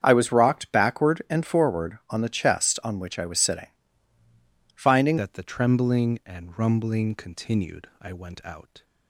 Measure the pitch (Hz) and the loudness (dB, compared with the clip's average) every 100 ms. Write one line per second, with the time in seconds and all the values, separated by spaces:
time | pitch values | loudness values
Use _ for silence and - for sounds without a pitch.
0 | 139 123 113 117 120 151 - 113 107 - | 6 4 4 4 4 2 -2 2 2 2
1 | 151 165 - 156 160 165 151 85 82 107 | 0 0 -4 -4 0 0 2 0 -6 -10
2 | _ 113 117 - 139 101 - - 117 98 | _ -4 -4 0 0 2 -2 -4 -6 -6
3 | 90 - 87 85 - 87 - _ _ _ | -8 -8 -6 -2 -2 -2 -10 _ _ _
4 | _ _ _ _ _ _ _ _ 135 131 | _ _ _ _ _ _ _ _ 4 4
5 | 143 160 101 - - - 123 123 123 123 | 4 0 -4 -10 -14 0 2 4 2 2
6 | 117 113 - 87 87 87 113 113 113 110 | 0 -2 -8 -16 -14 -2 0 0 0 -2
7 | 110 107 90 85 - 110 82 80 - _ | -2 -4 -12 -14 -4 -2 -2 -10 -20 _
8 | 92 90 90 90 87 78 - - _ _ | -14 -14 -14 -14 -16 -16 -20 -20 _ _